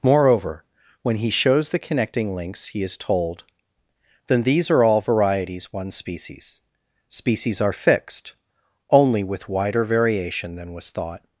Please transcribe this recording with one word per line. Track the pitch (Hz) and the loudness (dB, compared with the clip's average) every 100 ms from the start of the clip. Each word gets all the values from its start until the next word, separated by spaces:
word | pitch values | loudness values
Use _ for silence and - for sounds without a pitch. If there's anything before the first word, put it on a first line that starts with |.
Moreover | 131 147 139 113 87 78 _ _ _ _ | 4 6 6 4 0 -10 _ _ _ _
when | 123 113 | -4 -2
he | 113 | -2
shows | - 131 139 151 | 0 2 2 0
the | 170 | -4
connecting | - 147 110 123 107 | -2 -2 -2 -2 -4
links, | 92 87 98 - | -4 -6 -4 -4
he | 104 | -4
is | 95 - | -4 -4
told," | - 95 85 87 _ _ _ _ _ _ _ _ _ | -2 0 -2 -6 _ _ _ _ _ _ _ _ _
Then | 127 | 0
these | 117 151 165 | 2 0 2
are | 147 | 4
all | 113 107 | 4 4
varieties | 113 110 101 98 92 90 - | 2 2 2 0 -4 -8 -10
one | 98 95 | -8 -4
species; | - - 85 - 71 - - _ _ _ _ _ | -4 -4 -8 -8 -6 -8 -8 _ _ _ _ _
species | - - 110 120 101 | -4 -2 -2 -2 -2
are | 104 | -2
fixed, | - - 127 - - - _ _ _ _ _ _ | 0 2 2 0 -8 -8 _ _ _ _ _ _
only | 143 135 110 | 4 6 2
with | 95 95 - | -2 -6 -4
wider | 95 101 113 | -2 0 0
variation | 110 113 117 104 90 - 87 | 0 2 2 0 -2 -6 -8
than | 87 87 | -12 -12
was | 87 - | -10 -8
thought." | - 85 85 _ _ | -6 -8 -10 _ _